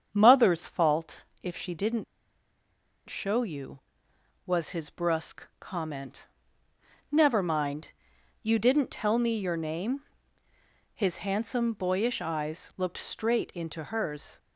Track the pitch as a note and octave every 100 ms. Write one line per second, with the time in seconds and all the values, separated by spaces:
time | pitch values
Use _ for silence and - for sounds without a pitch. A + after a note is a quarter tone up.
0 | _ G3+ G#3+ C4 G#3+ E3+ - - D#3+ D3+
1 | E3 - _ _ F3+ - - E3 G#3 A3+
2 | - _ _ _ _ _ _ _ _ _
3 | - - G3 A3+ A3+ C#3+ C3+ C3+ _ _
4 | _ _ _ _ - F3 E3 F3 D3+ -
5 | E3+ D#3+ - - - _ - F3+ D#3 C#3
6 | C3+ - - _ _ _ _ _ _ _
7 | _ D4 D4+ A#3 F3+ D#3 D3 D3 - _
8 | _ _ _ _ G#3+ A3+ A3+ C#4 B3+ -
9 | G#3+ A#3 A#3 A3 F#3 E3 D#3 E3 G#3 C#4
10 | _ _ _ _ _ _ _ _ _ -
11 | F#3+ - G3 G3 A#3 B3 A#3 G#3+ F3+ F#3
12 | A#3 - E3 D#3+ D3+ D#3 - - F3+ -
13 | - - A3 A#3+ - F3 E3 E3+ C#3+ A3+
14 | F3 D3 - - _